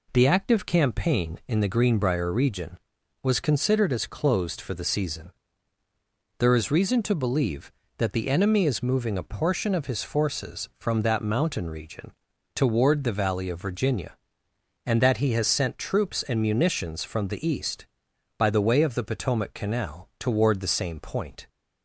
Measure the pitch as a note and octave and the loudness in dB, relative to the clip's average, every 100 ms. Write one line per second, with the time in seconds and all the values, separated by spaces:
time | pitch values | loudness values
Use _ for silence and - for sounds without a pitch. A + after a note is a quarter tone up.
0 | _ B2+ B2+ F#3 - A3 - E3+ C#3 - | _ 4 4 4 2 0 2 2 2 0
1 | F3 A#2+ D#2+ E2 - A2 G#2 A#2 B2 A2 | 0 0 -2 -8 -2 0 2 4 4 4
2 | G2 F2 F2 G2 C#3 G2 D#2+ E2+ _ _ | 2 2 0 2 0 -2 -8 -10 _ _
3 | _ _ C3 B2+ - D3 - G#3+ F#3+ A#2+ | _ _ -2 0 2 0 2 2 2 0
4 | - - C#3+ G#2 E2+ - - F2 - - | -4 -2 2 2 0 -6 -8 -4 -2 -2
5 | F2+ D#2+ E2+ _ _ _ _ _ _ _ | -2 -6 -12 _ _ _ _ _ _ _
6 | _ _ _ _ B2 B2 G#2+ D#3 F#3+ B3 | _ _ _ _ 4 4 4 0 2 0
7 | - F3 B2+ C3+ A2+ C#2 - _ _ - | 0 0 0 0 -2 -4 -12 _ _ -2
8 | A2+ A2+ - C#3+ G#3 G#3+ E3 B2 B2 C3 | 0 0 0 2 2 2 2 0 0 0
9 | A#2 F#2+ E2 - E3 F#3 G#3+ F#3 C#3 A2 | 0 -4 -4 -2 -2 0 -2 -2 -2 -6
10 | - D3 D3+ - - - - _ - A2+ | -4 -2 -2 -4 -10 -10 -12 _ -2 0
11 | A2 A2 G#2+ A2+ D#3 - E2+ D#2 D#2 - | 2 0 0 0 0 -2 -6 -8 -12 -16
12 | - _ _ _ _ - C3 A2+ C3+ D3+ | -18 _ _ _ _ 0 2 4 4 2
13 | B2+ G2+ F#2+ F#2 F#2 E2+ F#2+ F#2 C3 A2+ | -2 -2 -2 -2 -4 -4 -6 -2 -2 -2
14 | E2 - _ _ _ _ _ _ - A#2 | -6 -14 _ _ _ _ _ _ 0 4
15 | B2+ B2 C#3 A#2 A2 - B2+ - - G3+ | 4 2 0 0 0 0 -2 -4 -2 0
16 | G3+ - - A2+ A2 G#2+ F3 - E2+ D#2+ | 0 -4 -2 0 2 2 2 0 -6 -8
17 | - A2 G2 G2+ E3 A#2+ - - - _ | -6 -4 -4 -2 -2 -2 -4 -8 -16 _
18 | _ _ _ _ G#2+ G#2+ G#2 B2+ D#3 A#2+ | _ _ _ _ 2 4 4 4 2 -2
19 | G#2+ A2 - A#2 G#2 - G#2 A#2+ F#2 E2 | -6 -4 -2 -2 -2 -4 -4 -2 -4 -8
20 | - _ - G#2+ A2 G2 F#2+ - F2+ D#2+ | -18 _ -2 2 2 2 -2 -2 -2 -6
21 | - B2 E2+ - - _ _ _ | -6 -6 -6 -12 -20 _ _ _